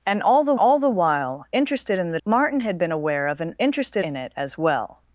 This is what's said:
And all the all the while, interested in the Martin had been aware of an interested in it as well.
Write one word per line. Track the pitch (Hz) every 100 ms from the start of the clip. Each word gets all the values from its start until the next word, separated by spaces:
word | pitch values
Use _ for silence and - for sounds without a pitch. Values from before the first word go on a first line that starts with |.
And | 196 202
all | 190 269
the | 285 254
all | 220 285
the | 277
while, | 202 165 147 131 139 -
interested | 247 285 269 - 190
in | 170
the | 160
Martin | 202 233 294 277
had | 226 175
been | 170
aware | 156 151 147 143
of | 151
an | 165 -
interested | 262 294 262 208
in | 170 139
it | 127 -
as | 139 -
well. | 160 135 104 - _